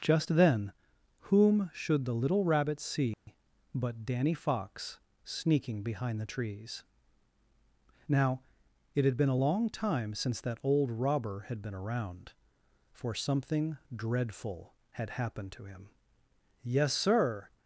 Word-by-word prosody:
Just 160 +1 +3
then 120 - +6 0.5
whom 205 -1 +6
should 150 -5 0
the 125 -2 -2
little 160 +13 +2
rabbit 150 -3 +2
see 125 -9 -3 0.4
but 120 -3 -4
Danny 130 +7 +1
Fox 155 - -4 0.2
sneaking 130 -9 0
behind 115 0 -4
the 110 - -5
trees. 110 -1 -7 1.2
Now 135 -2 +3 0.5
it 140 -1 +3
had 135 -3 +3
been 145 -2 +4
a 130 - +2
long 160 - +2
time 125 - -2
since 120 0 -2
that 115 -2 -5
old 140 -1 +3
robber 115 -5 -2
had 115 -4 -6
been 105 -1 -8
around, 100 -2 -6 0.6
for 120 -2 -6
something 150 +6 -1 0.2
dreadful 115 -2 -4 0.2
had - - -6
happened 110 -5 -5
to 100 - -14
him. 100 0 -16 0.7
Yes, 135 +3 +2
sir! 140 - +3
125 Hz, 130 wpm, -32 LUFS, 110-150 Hz, 1.2 s, then